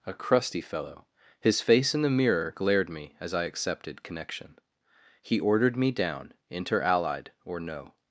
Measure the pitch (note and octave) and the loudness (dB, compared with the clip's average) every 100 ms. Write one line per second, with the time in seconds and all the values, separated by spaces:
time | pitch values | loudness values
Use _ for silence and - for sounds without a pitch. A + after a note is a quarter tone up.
0 | - - - B2+ - F2 - D#2+ C#2+ D2 | -10 -10 2 2 2 -8 -6 -6 -6 -12
1 | _ _ _ _ A2+ G#2+ - A#2 C3+ D3+ | _ _ _ _ 2 2 6 6 6 0
2 | D3 C3 B2+ F2 D#2+ - F#2+ G2 E2 D#2 | 0 2 2 2 -2 -2 2 2 0 -8
3 | D2+ _ E2+ F2 E2+ - - E2+ - C#2+ | -12 _ -4 -4 -4 -4 -6 -6 -8 -14
4 | - E2 D#2 - - - _ _ _ _ | -12 -10 -10 -12 -14 -20 _ _ _ _
5 | _ _ - A2+ G#2 G#2+ B2 A#2+ C3 B2+ | _ _ -4 0 2 4 4 2 0 0
6 | F2 C#2 C#2+ - _ - F#2 G#2+ D#2 F2+ | -2 -4 -12 -20 _ -8 -2 0 2 2
7 | E2 C#2+ - _ - F2 E2 D2+ C2 _ | 2 -4 -8 _ -10 -8 -8 -10 -12 _
8 | _ | _